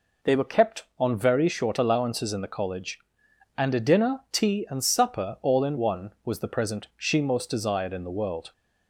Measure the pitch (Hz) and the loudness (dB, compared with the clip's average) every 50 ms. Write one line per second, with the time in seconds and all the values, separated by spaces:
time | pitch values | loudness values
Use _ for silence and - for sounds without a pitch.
0 | _ _ _ _ _ - 135 131 127 - - - 220 220 - - - _ _ - | _ _ _ _ _ 2 2 2 2 2 4 4 4 4 2 -16 -18 _ _ -2
1 | 127 123 120 101 110 127 123 135 160 175 - - 131 113 101 - 123 113 113 123 | 0 0 0 2 2 4 4 4 2 0 0 0 -2 -2 0 0 2 2 2 2
2 | 123 120 113 - 127 107 107 101 95 - - - 104 92 92 92 90 - - _ | 0 -2 -4 -4 -4 -4 -4 -4 -6 -6 -6 -4 -4 -4 -4 -8 -8 -10 -12 _
3 | _ _ _ _ _ _ _ _ _ _ _ - 135 135 131 123 113 135 165 202 | _ _ _ _ _ _ _ _ _ _ _ -2 -2 0 0 0 4 4 4 6
4 | 226 247 269 262 _ _ - - 220 208 202 208 - - 139 135 - - - - | 4 2 0 -4 _ _ -2 0 2 2 0 -2 -4 -6 -6 -2 0 0 2 2
5 | 247 240 - - 95 98 - _ - 143 127 131 139 143 151 127 117 110 95 90 | 2 2 0 -6 -6 -6 -8 _ 0 2 2 2 2 0 -2 0 0 -2 -2 -2
6 | 92 104 _ _ _ 120 107 - - 104 - 127 113 101 110 104 - _ _ _ | -8 -14 _ _ _ -6 -4 -4 -4 -4 -2 -2 -2 -2 -4 -6 -8 _ _ _
7 | - - - 156 147 139 127 120 - - - 113 104 110 101 95 92 92 95 90 | -4 0 0 0 2 2 0 -2 -2 -4 -4 -2 -2 -2 -2 -2 -2 -4 -6 -8
8 | 90 87 87 101 107 95 85 82 - - _ _ _ _ _ _ _ | -8 -6 -4 -4 -4 -2 -4 -6 -8 -12 _ _ _ _ _ _ _